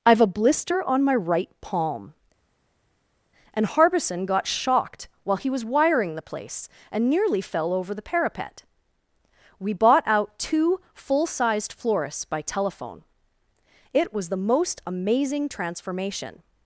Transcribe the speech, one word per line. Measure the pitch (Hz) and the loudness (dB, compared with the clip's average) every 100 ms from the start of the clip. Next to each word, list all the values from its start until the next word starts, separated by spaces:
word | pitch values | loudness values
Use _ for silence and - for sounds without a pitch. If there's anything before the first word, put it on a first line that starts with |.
I've | 233 226 | 6 6
a | 214 | 6
blister | 202 226 311 - 359 | 4 2 2 -2 -2
on | - 262 | 0 2
my | 277 | 2
right | 262 170 175 - _ | 2 2 0 -2 _
palm, | - 185 160 120 101 _ _ _ _ _ _ _ _ _ _ _ _ _ _ | -6 -2 -2 -4 -12 _ _ _ _ _ _ _ _ _ _ _ _ _ _
and | - 214 | -2 0
Harbison | - 330 359 - 180 185 | 4 4 4 -2 -6 0
got | 190 - | -2 -2
shocked | - - 254 - - - _ | -6 0 0 0 -14 -20 _
while | - 196 | -4 -2
he | 262 | -2
was | 262 | -4
wiring | 226 277 320 294 185 156 | -2 2 2 2 0 -6
the | |
place, | - 143 - - - - - | -10 -12 -10 -14 -16 -20 -8
and | 214 240 | -2 0
nearly | 320 427 202 | 2 2 0
fell | - 170 160 | -2 -4 -2
over | 185 180 | -2 -4
the | 202 | -10
parapet. | - 339 269 - - - _ _ _ _ _ _ _ _ _ _ | -4 -2 -2 -4 -12 -14 _ _ _ _ _ _ _ _ _ _
We | 190 | -6
bought | 202 220 302 - | 4 6 6 4
out | 214 208 - | 0 0 -8
two | - 311 330 370 _ | -4 0 2 0 _
full | - - 277 330 | -20 -2 0 0
sized | - 240 214 - | -2 0 0 -4
florists | - 240 202 143 - | -6 0 0 -2 -8
by | - 156 | -8 -6
telephone." | - 202 196 - 117 82 _ _ _ _ _ _ _ _ _ | -4 -4 -4 -4 -14 -14 _ _ _ _ _ _ _ _ _
It | - 226 | 0 0
was | 214 170 | -4 -4
the | 190 | -4
most | 196 269 359 - | 0 2 0 -6
amazing | - 180 190 254 277 285 285 | -8 -6 0 0 0 -2 -4
transformation. | - 170 175 - 185 196 - 113 - _ _ | -6 -8 -6 -8 -6 -6 -8 -12 -14 _ _